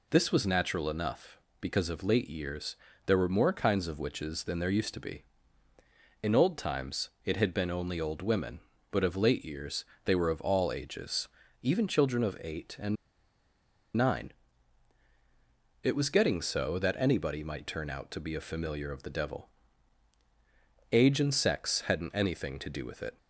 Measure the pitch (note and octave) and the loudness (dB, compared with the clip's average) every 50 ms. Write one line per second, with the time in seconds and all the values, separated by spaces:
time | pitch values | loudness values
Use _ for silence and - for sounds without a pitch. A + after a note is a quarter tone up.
0 | _ _ - E3 - - G3+ - F2+ G2 F#2 F2+ F2 - - F2+ D2+ D#2 D#2 D#2+ | _ _ 4 4 4 4 2 2 2 2 2 2 0 0 -2 -2 -2 -2 -2 -2
1 | E2+ C#2 - - - - - _ _ _ _ _ - F2+ - G2+ F2 E2 E2 D#2 | -4 -4 -4 -6 -14 -20 -20 _ _ _ _ _ -8 0 0 0 0 0 -4 -2
2 | F#2 F#2+ A2 B2 - - D2+ D#2 D2 C#2 C#2+ D2+ - - - _ - - - _ | 2 2 2 2 2 -2 -8 -6 -6 -6 -6 -6 -8 -10 -12 _ -20 -20 -20 _
3 | _ - G2 F#2 F#2 F2 F#2 G2+ B2+ F3+ F#3 - - A#2 G#2 G2 E2 E2 D2+ D2 | _ 4 4 4 4 4 4 4 4 2 2 2 2 2 2 2 0 -2 -4 -4
4 | D2 C#2+ - - D#2 D#2 E2 - - - F2+ E2+ F2 F#2 G2 G#2+ G#2+ - - - | -6 -6 -4 -4 -6 -4 -4 -4 -4 -4 -2 -2 0 2 2 2 0 -2 -8 -8
5 | - - - - - _ _ _ _ _ _ _ _ _ _ - _ _ _ _ | -10 -10 -10 -10 -16 _ _ _ _ _ _ _ _ _ _ -20 _ _ _ _
6 | - _ _ _ - G#2 G#2+ B2 E3+ F#3+ - - - E2+ C#2 C2+ C2+ C#2 - - | -20 _ _ _ 0 4 6 6 6 4 2 -2 -4 -4 -2 -2 -4 -6 -6 -6
7 | - - _ _ _ - - F#2+ A2+ F#2+ E2 G2 F2+ F2 F2 F2+ F2+ F2+ F2 E2 | -8 -8 _ _ _ -2 2 2 2 2 2 -2 -2 0 -2 -2 -2 -2 -2 -2
8 | D#2+ D#2 D#2 C#2+ F#2 G#2+ A2+ F#2+ C#2+ A#1 B1+ C#2 - _ _ _ _ _ - G2 | -2 -2 -4 -4 0 0 0 0 0 -6 -10 -14 -18 _ _ _ _ _ 0 2
9 | F#2+ F2+ E2+ F#2+ G#2 A#2 C3 - - D#2 D2 C#2 D2 - - - - _ - _ | 2 2 2 4 4 4 4 2 -2 -8 -8 -8 -8 -6 -6 -8 -8 _ -20 _
10 | _ - F#2+ F2+ E2+ E2 D#2+ D2 - F#2 G2 F#2+ F2+ D2+ - C#2+ C#2 C2+ - - | _ 2 4 4 4 2 0 0 0 2 2 2 2 2 0 -4 -6 -8 -10 -10
11 | - - - - - - _ _ - _ _ _ - B2 F3 G#3+ A3 F#3 - - | -8 -4 -4 -6 -6 -6 _ _ -20 _ _ _ -2 0 2 2 0 2 4 4
12 | C#3+ C3+ B2 A#2+ A#2 G2+ - - - E2 D#2 E2 - - - - - G#2 G#2+ - | 4 4 4 2 0 0 -2 -4 -8 -8 -8 -8 -8 -10 -12 -6 -4 -4 -4 -4
13 | _ _ _ _ _ _ _ _ _ _ _ _ _ _ _ _ _ _ - A2 | _ _ _ _ _ _ _ _ _ _ _ _ _ _ _ _ _ _ 0 0
14 | B2+ C3 F2+ - - - - _ _ _ _ _ _ _ _ _ _ _ _ _ | 2 2 0 -2 -6 -14 -16 _ _ _ _ _ _ _ _ _ _ _ _ _
15 | _ _ _ _ _ _ _ _ _ _ _ _ _ _ _ _ - C3+ - C#3+ | _ _ _ _ _ _ _ _ _ _ _ _ _ _ _ _ -2 -2 0 0
16 | C#3+ C#3 - G3 A3 - G2+ E2 - - - D2 C2 C#2 E2 F#2 F#2 F#2 - - | -2 2 4 4 4 4 0 0 -2 -2 -2 -2 -2 0 -2 0 0 0 0 2
17 | B2+ C3+ C3+ F#2+ D#2 D#2 D2 D2+ D#2 D#2 D2+ D2+ D2 - - E2 D2+ C#2+ C2+ C#2 | 2 2 2 2 2 -2 -4 -4 -6 -6 -8 -8 -10 -8 -8 -6 -6 -6 -6 -8
18 | - - - - D2+ D#2+ D#2 D2+ - - E2 E2 E2 D#2+ D2+ D2 C#2+ C#2+ C#2+ C#2 | -8 -8 -10 -8 -6 -6 -6 -6 -6 -6 -6 -4 -4 -4 -4 -4 -4 -6 -8 -8
19 | - F2 D2 D#2+ D2+ D2 - - - _ _ _ _ _ _ _ _ _ _ _ | -10 -6 -4 -4 -4 -4 -6 -12 -12 _ _ _ _ _ _ _ _ _ _ _
20 | _ _ _ _ _ _ _ _ _ _ _ _ _ _ _ _ _ _ - A#2 | _ _ _ _ _ _ _ _ _ _ _ _ _ _ _ _ _ _ 6 8
21 | B2+ C#3 C#3 C#3+ C#3+ C#3+ C#3 - - F#2+ D2 - - - - - - - F#2 D#2+ | 8 8 6 4 2 2 2 2 2 2 0 0 -2 -4 -4 -2 0 0 0 0
22 | E2 D#2 - G2+ G2+ F#2+ E2 - - D2 C2+ C#2 - - C#2+ D2 B1 A#1+ A#1 - | 0 -4 0 0 0 0 0 -2 -6 -8 -6 -8 -8 -8 -6 -6 -8 -8 -8 -8
23 | - - - _ _ | -10 -10 -10 _ _